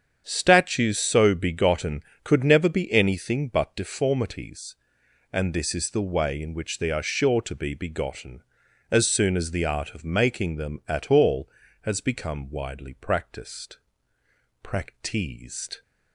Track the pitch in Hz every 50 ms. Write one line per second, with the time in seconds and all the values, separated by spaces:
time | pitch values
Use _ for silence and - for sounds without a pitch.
0 | _ _ _ _ _ - - - - - 180 180 180 - - - 120 110 101 -
1 | - - - 117 107 104 98 85 95 90 82 - 101 90 87 - - 80 76 71
2 | - _ _ _ _ - 151 135 127 147 151 156 165 175 165 190 180 - - 113
3 | 98 98 95 87 - - 120 135 147 123 - 82 71 _ _ - 92 - - -
4 | 143 131 139 131 113 - - - 62 53 101 - - - - _ _ _ _ _
5 | _ _ _ _ _ _ - 95 95 90 80 87 73 - - 85 80 - - 110
6 | 101 95 87 85 76 71 71 73 78 78 80 80 80 - - - 85 80 80 76
7 | 73 - - - 139 139 123 113 - - 78 69 78 73 73 - 90 85 78 85
8 | 73 65 64 - - 67 64 - _ _ _ _ _ _ _ _ _ _ 113 117
9 | 113 - - - 104 95 92 90 82 80 85 87 82 78 73 73 73 - - -
10 | 78 80 85 101 120 127 - - 101 85 80 76 78 73 76 71 _ - 80 71
11 | - - 135 147 135 85 67 67 69 _ _ _ _ _ _ _ _ 110 104 -
12 | _ 135 120 - - 82 76 73 69 67 73 71 67 67 67 65 67 65 64 _
13 | - - 95 87 - _ - - - - - - - _ - _ _ _ _ _
14 | _ _ _ _ _ _ _ _ _ _ _ _ - - - 95 - - _ _
15 | - - - 110 90 69 60 57 62 60 - - - - - - _ _ _ _
16 | _ _